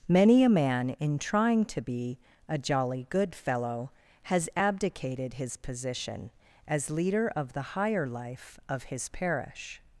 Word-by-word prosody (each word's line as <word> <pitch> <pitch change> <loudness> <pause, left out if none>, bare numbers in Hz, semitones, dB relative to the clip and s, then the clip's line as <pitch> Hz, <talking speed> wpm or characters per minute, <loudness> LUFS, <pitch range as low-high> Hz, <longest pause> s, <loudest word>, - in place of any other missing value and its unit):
Many 205 +9 +9
a 255 - +7
man 130 - +4
in 150 -1 0
trying 220 +5 +3
to 230 - -6
be 125 0 -6 0.3
a 155 - -1
jolly, 130 -2 -1
good 190 -2 +1
fellow 120 -1 -3 0.3
has 180 -3 +1
abdicated 175 - -1
his 130 -3 -6
position 125 -2 -7 0.4
as 150 -2 -1
leader 190 +8 +1
of 145 -4 -4
the 140 - -4
higher 195 +3 -1
life 120 +1 -11
of 135 -3 -4
his 130 -4 -6
parish. 175 -4 -5
145 Hz, 145 wpm, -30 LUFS, 125-190 Hz, 0.4 s, Many